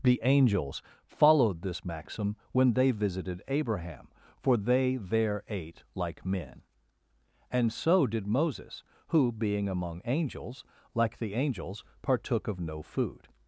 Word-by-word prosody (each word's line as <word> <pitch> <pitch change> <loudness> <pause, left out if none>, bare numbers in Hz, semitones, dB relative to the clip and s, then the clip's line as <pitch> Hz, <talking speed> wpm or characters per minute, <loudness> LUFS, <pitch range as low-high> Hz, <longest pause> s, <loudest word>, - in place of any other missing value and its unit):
The 125 -1 +5
angels 120 - +3 0.2
followed 130 - +5
this 90 -1 -5
maxim 90 +5 -4 0.2
when 130 -1 +5
they 130 +2 +4
visited 95 -4 -3
Abraham, 110 - -3 0.3
for 130 -2 +4
they 130 +4 +2
there 110 -2 0
ate 85 -6 -7
like - - -5
men; 95 -8 -4 0.9
and 120 -3 +2
so 165 +4 +4
did 110 -3 -3
Moses, 130 +2 -1 0.2
who 135 -7 +4
being 105 -2 -1
among 90 -2 -4
angels, 135 -1 -3 0.3
like 115 -2 +1
the 110 -4 -4
angels 110 - -3 0.2
partook - - 0
of 100 -4 -3
no 80 -2 -5
food. - - -4
110 Hz, 135 wpm, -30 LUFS, 95-130 Hz, 0.9 s, The